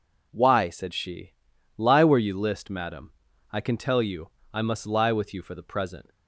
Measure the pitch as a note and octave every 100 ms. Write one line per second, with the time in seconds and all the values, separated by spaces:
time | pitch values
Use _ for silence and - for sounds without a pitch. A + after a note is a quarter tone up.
0 | _ _ _ G#2 B2+ A#2+ F2 - F#2 -
1 | - F2+ F#2 _ _ _ _ - A#2 C#3
2 | D#3+ C3+ G#2 F#2+ G#2+ G2 - F#2 E2+ D#2
3 | D#2+ _ _ _ _ G#2+ A#2 A#2 - B2+
4 | A2 F2 D#2+ _ _ A2 A2+ A2 G#2+ G#2+
5 | A2+ A2 G2+ F#2+ - E2 - G2+ F#2+ D#2
6 | - _